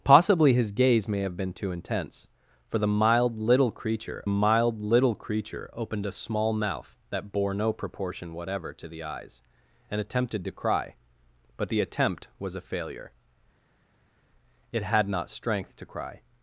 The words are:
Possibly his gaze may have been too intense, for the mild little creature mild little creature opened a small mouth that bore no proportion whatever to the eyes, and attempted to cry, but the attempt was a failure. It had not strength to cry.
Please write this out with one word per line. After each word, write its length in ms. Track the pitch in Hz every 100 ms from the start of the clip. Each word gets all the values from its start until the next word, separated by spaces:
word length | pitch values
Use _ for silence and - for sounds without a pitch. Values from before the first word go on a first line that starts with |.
Possibly 500 | - 143 180 175 151
his 180 | 123 110
gaze 360 | 101 131 117 104
may 120 | 101
have 180 | 98 87
been 160 | 95
too 180 | - 98
intense, 560 | 87 - 107 82 - - _ _ _ _
for 120 | 110
the 80 | 104
mild 500 | 104 110 120 123 110
little 340 | 107 131 127
creature 520 | - 107 113 - 60 101
mild 520 | 101 104 113 120 110
little 360 | 104 117 127
creature 540 | 107 - 107 - 62 -
opened 320 | 127 113 107
a 80 | 98
small 400 | - - 107 110
mouth 440 | 110 104 71 - _ _
that 220 | 98 98
bore 220 | 101 98
no 180 | 98 110
proportion 600 | 107 92 - 92 87 87
whatever 400 | 82 85 98 78
to 160 | 73 82
the 140 | 80
eyes, 400 | 78 67 52 - _ _ _ _ _
and 120 | 104
attempted 420 | 101 127 127 104
to 80 | 92
cry, 440 | - 113 92 50 - _ _ _ _ _ -
but 120 | 101
the 120 | 110
attempt 480 | 98 - 127 90 - _
was 160 | 98
a 60 | 90
failure. 520 | - 92 80 62 55 _ _ _ _ _ _ _ _ _ _ _ _ _ _ _ _
It 120 | 113
had 260 | 98 110 101
not 220 | 95 -
strength 460 | - 120 104 92 -
to 80 |
cry. 360 | 90 78 67 - _ _